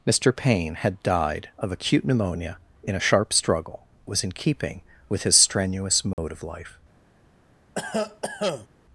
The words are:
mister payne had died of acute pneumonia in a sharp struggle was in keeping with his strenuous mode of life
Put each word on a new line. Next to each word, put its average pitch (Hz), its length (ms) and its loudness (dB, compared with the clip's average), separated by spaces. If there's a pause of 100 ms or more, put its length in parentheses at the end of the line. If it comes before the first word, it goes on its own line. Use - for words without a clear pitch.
mister - 260 4
payne 87 440 0
had 95 280 -2
died 80 460 0 (100)
of 95 120 -4
acute - 320 0
pneumonia 87 540 -2 (260)
in 101 120 -4
a 90 40 -2
sharp - 320 4
struggle - 540 0 (240)
was 101 140 -2
in 92 80 -4
keeping 92 500 -2 (280)
with 101 140 -2
his 98 120 4
strenuous 95 680 2
mode 82 280 -4
of 78 120 -12
life - 360 -12 (2250)